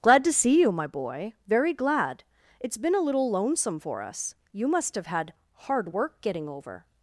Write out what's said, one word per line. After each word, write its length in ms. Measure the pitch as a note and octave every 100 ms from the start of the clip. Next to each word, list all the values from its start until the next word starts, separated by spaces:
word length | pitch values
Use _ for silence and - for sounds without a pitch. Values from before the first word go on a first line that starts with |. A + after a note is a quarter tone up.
"Glad 220 | A3 C4+
to 100 | D4+
see 260 | - A#3+ D#4
you, 120 | C#4+
my 160 | E3 D3+
boy, 460 | C#3+ B2+ C3+ G#3 _ -
very 260 | A3 D#4+
glad. 500 | D4 C4 D4+ C3+ C3 _ _ _ _
It's 160 | A#3 G#3+
been 180 | D4
a 60 | G4
little 300 | D#4 C4+ C4
lonesome 500 | F#3+ A3 E4 A#3 D#3
for 240 | D3+ G#2
us. 320 | G#2 - - - _
You 140 | G3 B3+
must 280 | E4+ -
have 120 | G#3+ D#3+
had 260 | E3+ D#3 _ _
hard 400 | _ - C4+ E3+
work 280 | F3 D#4 _
getting 280 | G#3+ E3+ D3+
over. 380 | C#3+ B2+ F2+ _ _